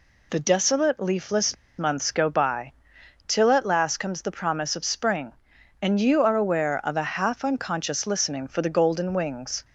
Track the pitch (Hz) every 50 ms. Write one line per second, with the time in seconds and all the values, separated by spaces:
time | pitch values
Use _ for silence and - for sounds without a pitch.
0 | _ _ _ _ _ _ - 160 147 - 180 190 - - 269 269 311 311 269 -
1 | 190 185 190 180 - - 202 214 208 - - _ _ _ _ - 165 151 147 139
2 | - - - - 156 156 147 156 143 131 123 120 123 139 - - _ _ _ -
3 | - - _ _ _ - - 214 220 233 262 277 254 202 175 165 165 156 - -
4 | - 190 185 170 - 196 - - 185 165 156 156 151 151 - 170 - - - -
5 | - 226 202 160 - 113 - _ _ _ _ - - _ _ _ - 190 202 202
6 | 214 247 294 311 247 220 220 220 208 190 170 160 156 147 147 - - 156 151 160
7 | 151 156 - 175 185 226 240 - - 269 269 254 - - 175 165 - - 143 -
8 | - 208 208 190 196 - - 135 - 135 - 180 165 165 160 175 165 160 165 165
9 | 175 185 185 185 165 147 131 123 127 - - - - _